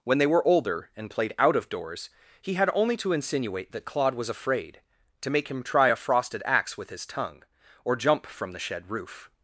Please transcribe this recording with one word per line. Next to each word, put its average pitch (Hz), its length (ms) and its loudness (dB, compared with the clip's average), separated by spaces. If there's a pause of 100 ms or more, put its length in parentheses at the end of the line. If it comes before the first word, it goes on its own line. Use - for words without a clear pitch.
When 127 140 2
they 143 100 4
were 160 200 4
older, 113 480 2
and 110 160 -10
played 110 260 -2
out 147 180 4
of 110 140 0
doors, 85 400 -8 (320)
he 190 140 -4
had 190 180 4
only 233 240 2
to 190 160 0
insinuate 123 580 -2
that 113 140 -10
Claude 135 300 0
was 117 140 -4
afraid, 110 520 -4 (400)
to - 80 -6
make 147 200 0
him 131 140 -6
try 131 260 4
a 117 80 4
frosted 120 500 0
axe - 320 0
with 101 120 -12
his - 160 -12
tongue, 82 380 -8 (400)
or 123 120 2
jump 135 300 2
from 95 260 -8
the 87 60 -12
shed 87 320 -8
roof. - 400 -10 (140)